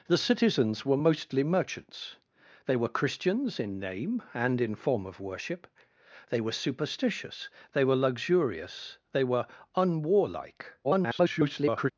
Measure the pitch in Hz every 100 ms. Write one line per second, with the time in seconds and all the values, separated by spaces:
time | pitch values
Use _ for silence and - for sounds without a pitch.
0 | - 165 - 240 226 156 110 110 135 139
1 | 160 156 - 131 143 180 - - - -
2 | - - _ _ _ - - 127 117 -
3 | 139 - 180 220 262 - 104 98 95 92
4 | 165 240 - 123 123 123 113 107 - 117
5 | 95 92 95 92 - - - _ _ _
6 | _ - - 120 110 107 151 123 151 -
7 | 254 - - - - - - 147 131 131
8 | 131 120 - 175 139 82 87 - - -
9 | _ 139 127 123 120 - - - 185 160
10 | 151 202 139 82 67 _ - - 135 190
11 | 180 - 175 - 147 - 143 113 135